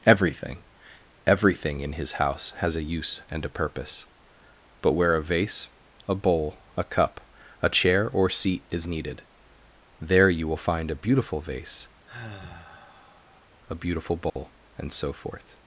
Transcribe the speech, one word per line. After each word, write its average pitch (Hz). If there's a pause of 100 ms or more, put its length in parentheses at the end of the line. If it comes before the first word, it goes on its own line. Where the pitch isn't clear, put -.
Everything 95 (640)
everything 90
in 71
his 76
house -
has 82
a 82
use 78
and 80
a 71
purpose; - (720)
but 73
where 85
a 80
vase, 85 (400)
a 98
bowl, 85 (140)
a 90
cup, - (400)
a 85
chair, 95
or 95
seat -
is 85
needed, 76 (760)
there 92
you 80
will 78
find 82
a 78
beautiful 113
vase, 71 (1800)
a 85
beautiful 85
bowl, - (260)
and -
so -
forth. -